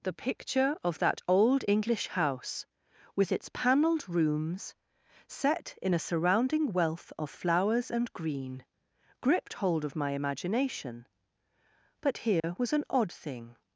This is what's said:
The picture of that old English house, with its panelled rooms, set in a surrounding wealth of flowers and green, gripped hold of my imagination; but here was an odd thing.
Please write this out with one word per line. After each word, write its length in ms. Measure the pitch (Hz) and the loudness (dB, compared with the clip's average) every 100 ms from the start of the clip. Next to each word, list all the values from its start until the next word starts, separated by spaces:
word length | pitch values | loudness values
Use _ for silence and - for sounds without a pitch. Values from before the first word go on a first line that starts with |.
The 100 | 190 | -6
picture 640 | 175 254 - - 262 269 302 | -4 -6 -6 -2 0 2 0
of 140 | 180 160 | -2 0
that 240 | 165 - - | 0 0 2
old 360 | 185 226 269 - | 4 6 4 2
English 400 | 208 214 226 - | 0 2 -2 -2
house, 580 | 190 151 131 - - - _ _ _ - | -2 0 -2 -8 -10 -12 _ _ _ -8
with 160 | - 190 | -2 0
its 180 | - - | 0 -4
panelled 600 | - 254 269 320 320 - | -2 2 4 4 0 0
rooms, 640 | 170 156 151 156 180 - - _ _ _ - _ | 2 2 2 -2 -6 -10 -18 _ _ _ -20 _
set 500 | - 277 311 - - | -2 0 0 -4 -6
in 140 | 190 | 0
a 80 | 170 | 0
surrounding 720 | - 170 175 202 254 311 294 | 0 0 2 2 2 0 0
wealth 400 | 180 160 165 - - | 2 0 -2 -10 -8
of 120 | 151 | -8
flowers 640 | - 175 170 202 233 240 | -4 0 2 2 0 -2
and 200 | 240 240 | -4 -4
green, 500 | - 160 139 131 131 - _ _ _ _ _ | -4 -4 -4 -6 -10 -14 _ _ _ _ _
gripped 400 | 247 349 - - | 0 0 -2 -2
hold 240 | 190 165 | 0 0
of 120 | 147 156 | -2 -2
my 160 | 143 | -2
imagination; 960 | 139 143 139 175 226 269 - 135 117 - _ _ _ _ _ _ _ _ _ | 0 -2 -2 -2 0 -2 -4 -8 -10 -16 _ _ _ _ _ _ _ _ _
but 240 | 294 - | -4 -2
here 320 | 233 180 165 175 | 0 2 0 -2
was 160 | 247 | 0
an 100 | 302 - | 0 2
odd 200 | 262 190 | 0 0
thing. 460 | - 156 123 117 - _ | -4 -8 -8 -12 -18 _